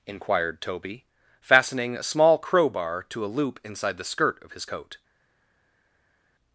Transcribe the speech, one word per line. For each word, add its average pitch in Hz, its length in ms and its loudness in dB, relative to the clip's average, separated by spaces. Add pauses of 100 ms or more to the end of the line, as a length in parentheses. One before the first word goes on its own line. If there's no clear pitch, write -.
inquired 90 560 -2
Toby: 95 440 -8 (360)
fastening 127 540 4
a 117 80 -10
small 156 360 6
crowbar 95 680 0
to 113 140 -6
a 101 60 -4
loop 131 340 -2
inside 101 340 -6
the 92 60 -12
skirt - 380 -2
of - 120 -20
his - 120 -12
coat. - 340 -10 (1600)